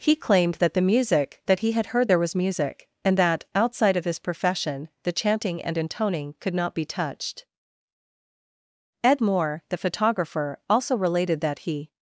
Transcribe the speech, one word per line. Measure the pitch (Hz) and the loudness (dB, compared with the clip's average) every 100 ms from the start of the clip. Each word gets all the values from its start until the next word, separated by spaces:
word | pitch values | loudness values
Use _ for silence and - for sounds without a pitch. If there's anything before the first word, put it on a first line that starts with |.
He | - | 2
claimed | 302 - 190 175 - | 0 4 4 4 2
that | 170 | 2
the | 185 185 | 2 2
music | 233 247 160 139 - - | 2 2 0 0 -6 -2
that | 190 | 0
he | 220 | 2
had | 226 214 | -2 0
heard | 240 233 | 0 2
there | 175 | 2
was | 170 | 2
music, | 180 185 180 143 - _ _ | -2 -2 -2 -4 -6 _ _
and | 190 190 | 0 2
that | 175 165 - | 2 0 -2
(outside | 196 233 - 208 185 | 0 0 2 2 2
of | |
his | 170 170 | -2 -4
profession) | - 165 180 185 - 139 151 _ | -6 -2 -2 -2 -6 -6 -10 _
the | - | -6
chanting | 170 208 214 190 170 | -2 -2 0 -2 -4
and | - 165 | -4 -4
intoning | 160 - 214 165 143 - | -4 -2 -2 -2 -6 -6
could | 196 | -4
not | 180 175 | -2 -2
be | - | -4
touched. | 151 - 151 - - - _ _ _ _ _ _ _ _ _ _ _ _ _ _ _ _ | -6 -4 -6 -6 -12 -12 _ _ _ _ _ _ _ _ _ _ _ _ _ _ _ _
Ed | 240 285 | 2 4
Moore, | 214 190 156 151 _ | 2 2 0 -4 _
the | 175 | -4
photographer, | 185 - 214 220 165 160 147 - _ | -4 0 -2 0 -4 -4 -4 -6 _
also | 226 - 240 | -2 0 0
related | 180 175 180 156 | 0 0 0 0
that | 156 143 | -2 -4
he | - 147 156 _ | -6 -6 -8 _